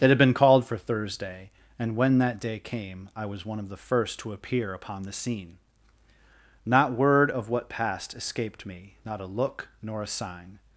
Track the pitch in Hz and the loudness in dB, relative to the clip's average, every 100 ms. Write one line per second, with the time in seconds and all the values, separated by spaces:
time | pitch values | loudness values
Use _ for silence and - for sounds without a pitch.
0 | 135 135 131 127 139 131 120 110 - 110 | 6 8 6 8 8 6 4 -8 -4 -4
1 | 107 - 98 92 95 _ _ - 117 113 | -4 -8 -10 -12 -18 _ _ -6 -4 0
2 | 131 131 123 110 113 110 - 120 98 92 | 4 4 4 -2 -6 -8 -8 -8 -8 -12
3 | 95 110 104 101 101 107 98 98 - 123 | -14 -10 -8 -8 -8 -8 -8 -12 0 0
4 | 104 - 113 101 - 127 104 92 - 98 | 0 -6 -10 -12 -4 -2 -2 -8 -10 -10
5 | 98 - - 110 87 85 _ _ _ _ | -10 -8 -6 -6 -10 -20 _ _ _ _
6 | _ _ _ _ _ _ 113 127 143 120 | _ _ _ _ _ _ 2 4 4 2
7 | 139 143 143 127 110 120 - - 113 92 | 4 6 4 0 -2 -4 -4 -4 -4 -4
8 | - 120 - - 110 - 101 90 98 _ | -10 -12 -8 -6 -6 -8 -14 -14 -18 _
9 | 110 104 95 101 135 - - _ 110 107 | -10 -10 -6 -4 -4 -4 -18 _ -10 -8
10 | 104 - 98 87 90 101 _ | -8 -8 -8 -10 -18 -20 _